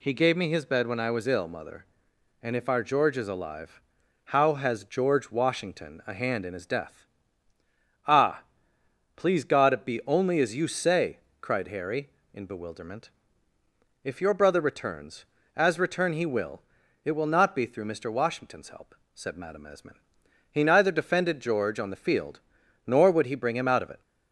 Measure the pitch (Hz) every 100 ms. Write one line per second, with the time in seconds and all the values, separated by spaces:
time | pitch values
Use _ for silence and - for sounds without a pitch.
0 | 143 127 165 165 170 160 135 127 117 120
1 | 117 117 113 120 85 85 78 80 _ _
2 | _ _ _ _ 120 120 120 123 107 135
3 | 151 131 101 92 80 76 78 - _ _
4 | _ _ - 143 151 143 135 110 98 -
5 | 131 143 - 113 127 120 98 85 78 80
6 | - 95 127 117 90 87 - 123 82 _
7 | _ _ _ _ _ _ _ _ _ _
8 | - 147 107 - _ _ _ _ _ _
9 | _ - 170 180 123 143 135 127 - 117
10 | - 160 190 170 120 117 160 - 165 175
11 | 98 - _ _ - 107 87 101 90 127
12 | 143 _ _ - 95 92 85 82 85 107
13 | - _ _ _ _ _ _ _ _ _
14 | 135 - 190 196 196 175 147 - 110 78
15 | 73 - _ _ _ - 165 165 175 -
16 | 180 156 170 120 78 - _ _ _ _
17 | 143 156 151 165 190 - 113 - 107 107
18 | 117 113 165 - - 80 - - - _
19 | _ - - 82 85 78 73 71 - -
20 | _ _ _ _ _ 151 151 185 190 156
21 | - 175 175 147 117 107 104 110 101 95
22 | - 123 73 - _ _ _ _ - 131
23 | 185 165 127 135 120 117 127 127 85 -
24 | _ _ _